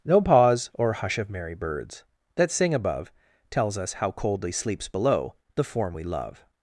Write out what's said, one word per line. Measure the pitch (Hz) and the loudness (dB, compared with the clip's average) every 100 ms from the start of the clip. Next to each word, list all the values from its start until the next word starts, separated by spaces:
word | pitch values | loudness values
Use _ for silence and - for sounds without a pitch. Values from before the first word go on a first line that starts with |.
No | - 196 | 4 4
pause | 196 135 123 120 - | 8 8 8 4 -2
or | - 117 | -2 0
hush | 113 98 - | 0 -4 -4
of | 104 | -6
merry | 95 82 | -8 -8
birds | 85 82 73 58 - _ _ _ | -6 -6 -6 -8 -16 _ _ _
That | - 175 | -2 0
sing | - 180 | 2 0
above | 143 98 67 - _ _ _ _ | 0 -2 -4 -8 _ _ _ _
Tells | - 107 101 | -2 -2 -2
us | 92 | -8
how | - 98 | -4 -4
coldly | - 110 101 92 | -2 -2 -2 -4
sleeps | - 113 98 - | -4 -4 -6 -6
below | 95 127 98 64 _ _ | 0 2 0 -2 _ _
The | - | -6
form | 143 120 95 | -4 -4 -4
we | 82 | -6
love. | 85 82 55 - _ _ | -6 -6 -6 -12 _ _